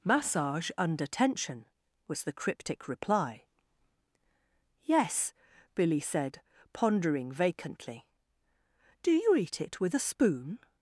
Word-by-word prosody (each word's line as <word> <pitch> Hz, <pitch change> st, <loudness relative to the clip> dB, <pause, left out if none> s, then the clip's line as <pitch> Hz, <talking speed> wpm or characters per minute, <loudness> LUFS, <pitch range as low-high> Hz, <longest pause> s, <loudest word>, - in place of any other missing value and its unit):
"Massage 165 Hz, -, +2 dB
under 160 Hz, -4 st, 0 dB
tension," 155 Hz, -, 0 dB, 0.4 s
was -, -, -4 dB
the -, -, -5 dB
cryptic -, -, -5 dB
reply. 210 Hz, +1 st, -1 dB, 1.4 s
"Yes," 315 Hz, -1 st, +2 dB, 0.4 s
Billy 165 Hz, -5 st, +3 dB
said, 145 Hz, -3 st, -3 dB, 0.3 s
pondering 165 Hz, -, +1 dB
vacantly. 180 Hz, +5 st, -3 dB, 0.9 s
"Do 365 Hz, -, +3 dB
you 380 Hz, +6 st, +6 dB
eat 175 Hz, -, 0 dB
it 155 Hz, -, -7 dB
with 185 Hz, +8 st, +1 dB
a -, -, +1 dB
spoon?" 195 Hz, -, +1 dB
180 Hz, 105 wpm, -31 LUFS, -, 1.4 s, you